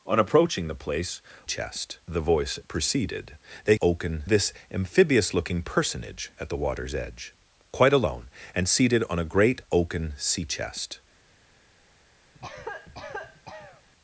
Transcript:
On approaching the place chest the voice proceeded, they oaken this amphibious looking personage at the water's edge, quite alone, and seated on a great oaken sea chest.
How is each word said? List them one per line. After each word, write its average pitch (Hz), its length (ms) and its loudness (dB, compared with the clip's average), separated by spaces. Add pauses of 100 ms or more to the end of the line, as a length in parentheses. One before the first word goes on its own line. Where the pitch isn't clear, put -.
On 107 140 2
approaching 110 500 4
the 76 60 -4
place 76 460 -4 (240)
chest - 600 -8
the 82 140 -2
voice 76 460 2
proceeded, - 680 -4 (280)
they 107 180 6
oaken 85 420 0
this 101 300 2 (180)
amphibious 117 640 4
looking 87 300 0
personage - 760 -6
at - 100 -10
the 80 60 -2
water's 65 380 -4
edge, 58 400 -8 (380)
quite 135 220 6
alone, 95 360 0 (240)
and 90 140 0
seated 120 420 4
on 85 80 -2
a 85 60 -2
great 101 380 4 (100)
oaken 82 440 0
sea - 300 -4
chest. - 540 -8 (3000)